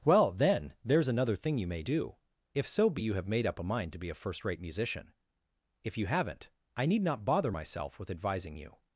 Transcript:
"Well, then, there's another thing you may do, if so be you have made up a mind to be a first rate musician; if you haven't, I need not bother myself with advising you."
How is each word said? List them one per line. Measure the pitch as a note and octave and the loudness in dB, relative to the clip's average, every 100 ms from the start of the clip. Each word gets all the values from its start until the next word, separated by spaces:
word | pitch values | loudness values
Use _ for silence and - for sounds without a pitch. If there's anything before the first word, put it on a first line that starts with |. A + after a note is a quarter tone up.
"Well, | D3 G3 C#3 | 6 6 6
then, | F#2 D#3 F#3+ C#2+ - | 4 4 4 -2 -10
there's | A2+ D#3 C3+ | 2 4 4
another | A#2 B2 | 2 2
thing | G2+ D#3 C#3 | 0 0 0
you | F2+ | 0
may | E2 | -4
do, | F#2+ D#3 A#1+ - _ _ _ | -2 -2 -2 -10 _ _ _
if | C#3+ - | -4 -2
so | - G#3+ | 2 2
be | C3 | 2
you | A2 | 0
have | F#2+ F#2 | 0 0
made | A2 | 0
up | G#2+ - | 0 -2
a | |
mind | F2+ A#2 E2+ | -2 -2 -4
to | E2 | -6
be | E2+ | -8
a | |
first | D#2+ G2+ - | -6 -6 -4
rate | G#2 E2+ | -6 -4
musician; | F2 D#2+ A#2 - - _ _ _ _ _ _ _ | -6 -4 -4 -6 -12 _ _ _ _ _ _ _
if | A2 - | -8 -4
you | F#2+ | 0
haven't, | D#3+ A#2+ C#2 - _ _ - | 0 -2 -8 -16 _ _ -2
I | |
need | C#3 G#3+ | 0 2
not | F#3 B2 | 0 -2
bother | G#2 E3 D3 | 0 0 0
myself | E2+ D2+ - D2 - | -4 -6 -6 -6 -8
with | F#2+ | -8
advising | E2+ G2 F#2+ E2 D2+ | -4 -2 -2 -6 -12
you." | D2 - _ | -14 -20 _